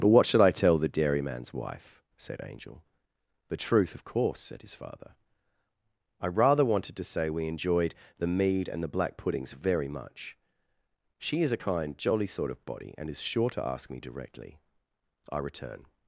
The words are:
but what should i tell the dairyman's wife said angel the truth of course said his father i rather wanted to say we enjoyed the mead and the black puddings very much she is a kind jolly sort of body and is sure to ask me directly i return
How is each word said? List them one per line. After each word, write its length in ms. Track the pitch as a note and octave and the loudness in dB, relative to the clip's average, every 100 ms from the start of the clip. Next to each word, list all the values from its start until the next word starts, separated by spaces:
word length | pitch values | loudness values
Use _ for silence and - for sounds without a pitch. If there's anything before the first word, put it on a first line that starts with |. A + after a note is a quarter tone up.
but 60 | G#2 | 10
what 180 | A#2 | 8
should 160 | - A2+ | 8 6
i 80 | G2 | 6
tell 300 | F2 F#2 D#2+ | 6 4 4
the 100 | D2+ | 2
dairyman's 640 | - D2+ C#2+ C#2 B1 A#1+ | 2 2 0 -2 -8 -8
wife 480 | B1+ G1+ G1+ - - _ - | -8 -8 -10 -18 -20 _ -14
said 240 | - - | -12 -10
angel 400 | G1+ A1 - D2+ _ _ _ _ _ _ _ | -12 -14 -16 -18 _ _ _ _ _ _ _
the 60 | |
truth 380 | E2 - A2+ F#2 | -6 4 4 4
of 100 | - | -4
course 360 | - A#2 A#2 - | -6 -2 -2 -4
said 240 | - - | -10 -10
his 100 | - | -10
father 400 | - - - - _ _ _ _ _ _ _ _ _ _ _ | -10 -10 -14 -20 _ _ _ _ _ _ _ _ _ _ _
i 60 | |
rather 400 | F#2 F2+ B2 D3 | -2 4 6 6
wanted 300 | B2+ G#2 - | 4 2 -2
to 80 | - | -6
say 260 | F2 E2+ D#2+ | -2 0 -2
we 160 | D#2+ | -2
enjoyed 480 | D#2+ E2 F2+ F2 E2+ - - _ | -4 -2 0 2 2 -4 -20 _
the 80 | |
mead 420 | E2+ F2+ G2 F#2+ F#2 | -2 2 2 2 -2
and 140 | E2 | -4
the 60 | D#2+ | -4
black 280 | F2+ F2 | -2 -2
puddings 380 | - F#2 E2 C2 | -2 -4 -2 -6
very 340 | - F#2+ F2 C#2+ | -4 0 0 -2
much 520 | C#2+ G1+ - - - _ _ _ _ _ _ _ _ | -8 -12 -14 -16 -16 _ _ _ _ _ _ _ _
she 240 | - D3+ | -4 0
is 80 | D#3 | 0
a 60 | |
kind 440 | A#2 - F2 D2+ C#2+ | 0 0 0 -2 -2
jolly 280 | A#2 A2 G2+ | 0 0 0
sort 220 | - C#2+ | -2 -4
of 160 | B1+ | -6
body 300 | - A1+ G#1 - | -10 -10 -10 -10
and 120 | D2+ | -6
is 120 | C#2+ | -4
sure 280 | - A2+ A#2+ | -2 0 0
to 100 | - | -2
ask 300 | - B1+ - | -4 -4 -6
me 80 | B1+ | -8
directly 640 | B1+ C2 A#1+ A#1 G1+ - _ _ _ _ _ _ - | -10 -12 -12 -14 -16 -18 _ _ _ _ _ _ -8
i 60 | D2 | -6
return 480 | C#2+ - B1+ G1+ - _ | -6 -8 -12 -14 -18 _